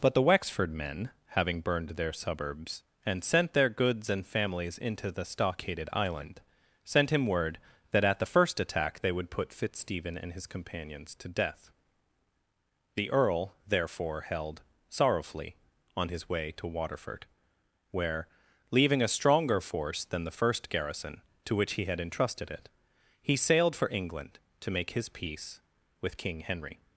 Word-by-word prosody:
But 135 - +5
the 130 - +8
Wexford 130 - +5
men 80 - -6 0.3
having 90 -2 +2
burned 85 -1 -1
their 80 0 -3
suburbs, 75 +1 -6 0.2
and 90 -2 -1
sent 170 - +4
their 140 -2 +7
goods 115 -2 +1
and 95 -2 0
families 90 -4 -1
into 115 -4 -4
the - - -5
stockaded - - -2
island, - - -2 0.4
sent 145 -1 +5
him 150 -4 +4
word 85 -5 0 0.3
that 105 -2 +5
at 100 -1 +5
the - - +1
first 180 -1 +5
attack - - -1
they 95 - +2
would 90 0 -4
put 85 - -4
Fitzstephen 85 0 -5
and 90 - -8
his 95 +2 -10
companions 80 -4 -10
to - - -13
death. 90 - -2 1.3
The 105 -1 -1
Earl, 95 -9 +3 0.2
therefore, 80 -3 -1
held 75 -1 -6 0.2
sorrowfully - - +1 0.4
on 90 -2 0
his 85 -1 -7
way 80 -3 -2
to - - -7
Waterford, 80 -2 -6 0.6
where, 80 -2 -1 0.5
leaving 135 +1 +7
a 115 - +5
stronger 145 +3 +5
force - - -3
than 90 -2 -4
the 80 - -6
first 120 0 +1
garrison, 75 -3 -4 0.2
to - - -1
which 105 -1 +2
he 105 - -2
had 90 -2 -2
entrusted 85 -1 -2
it, - - -11 0.5
he 145 - +3
sailed 165 +4 +6
for - - +1
England 90 -5 -5 0.2
to - - -5
make 90 -2 -1
his 115 -2 -3
peace 75 -3 -8 0.4
with - - -4
King 80 - -5
Henry. 80 -3 -6
90 Hz, 160 wpm, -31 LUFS, 85-115 Hz, 1.3 s, the